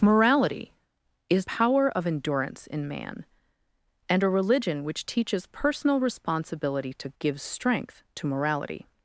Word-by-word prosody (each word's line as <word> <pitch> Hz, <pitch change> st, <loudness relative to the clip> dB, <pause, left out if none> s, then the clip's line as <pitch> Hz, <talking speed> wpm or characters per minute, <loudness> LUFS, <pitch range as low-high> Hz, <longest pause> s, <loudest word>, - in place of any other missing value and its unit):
Morality 225 Hz, +6 st, +5 dB, 0.6 s
is 185 Hz, +2 st, +3 dB
power 270 Hz, +4 st, +4 dB
of 180 Hz, -, -2 dB
endurance 145 Hz, -4 st, -2 dB
in 145 Hz, -1 st, -5 dB
man; -, -, -9 dB, 0.8 s
and 180 Hz, +1 st, +4 dB
a 195 Hz, -, +4 dB
religion 190 Hz, -, +2 dB
which 155 Hz, +1 st, -5 dB
teaches 215 Hz, -6 st, -2 dB
personal 285 Hz, -1 st, +1 dB
responsibility 160 Hz, -, -2 dB
to 135 Hz, 0 st, -11 dB
Gives 145 Hz, -3 st, -2 dB
strength 250 Hz, -5 st, -2 dB
to -, -, -6 dB
morality. 145 Hz, +1 st, -2 dB
180 Hz, 125 wpm, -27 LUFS, 145-235 Hz, 0.8 s, Morality